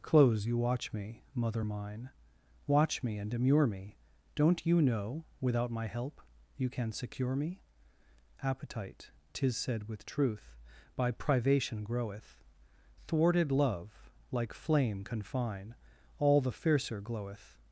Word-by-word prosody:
Close 125 -10 +6
you 120 +1 0
watch 120 0 0
me, 110 +2 -7
mother 115 -2 -1
mine, 105 +3 -6 0.6
Watch 145 -1 +3
me, 110 -3 -2
and 105 +3 -5
immure 135 +5 +5
me: 100 - -6 0.4
Don't 165 +4 +3
you 170 0 +5
know 125 +3 +1
without 120 -1 +1
my 115 -1 -3
help 120 +6 -6 0.3
You 130 -2 -1
can 120 -3 -3
secure 130 +3 -3
me? 160 +7 -3 0.8
Appetite, 130 -6 -6 0.2
'tis 130 -3 +1
said 110 -5 -3
with 110 -2 -9
truth, 105 - -2 0.4
By 125 -1 +1
privation 130 -4 +2
groweth; 105 - -5 0.7
Thwarted 170 -1 +4
love, 105 - 0 0.2
like 120 -2 -2
flame 125 -11 +1
confine, 110 -1 -5 0.4
All 145 0 +6
the 130 -2 -1
fiercer 140 - +1
gloweth. 100 - -8
120 Hz, 130 wpm, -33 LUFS, 105-135 Hz, 0.8 s, Close